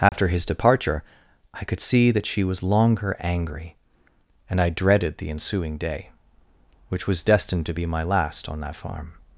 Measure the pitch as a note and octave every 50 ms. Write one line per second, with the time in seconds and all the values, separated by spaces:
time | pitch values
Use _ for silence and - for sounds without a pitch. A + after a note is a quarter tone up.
0 | F2+ G2+ - - G2 F2 F2+ F2 - - D#2+ - - A#2 C3 B2+ - - D2+ D#2
1 | - - - _ _ _ _ _ _ _ - - - - F#2 F2 - - B2+ B2
2 | A#2+ A#2+ A2+ G#2+ - - - G#2 F#2+ F#2 F#2 - F#2 F#2 G#2 G#2+ A2+ A#2 A2+ G#2
3 | G#2+ G2 F#2+ - - F2 F2 F2 E2+ D#2+ E2 E2 E2 E2+ _ _ _ _ _ _
4 | _ _ _ _ _ _ _ _ _ _ F#2 F2+ F2 F2 E2 - F#2 F#2+ G2+ G2+
5 | F2+ D#2 D2+ - F2 D#2+ D#2 D2+ - - - F#2+ E2+ D#2 D#2 D2+ E2+ E2 D2+ -
6 | - - _ _ _ _ _ _ _ _ _ _ _ _ _ _ _ _ - F2+
7 | - - F#2+ - - G#2+ G#2+ G2+ - - F#2 E2+ D#2+ - D#2+ F2 E2+ E2+ D#2+ D#2+
8 | D#2+ F2 G2 F#2+ D#2+ D2 - - - - D#2 D2+ D2 D2 D#2+ - - - F#2 E2
9 | D2+ D#2 D#2+ - - _ -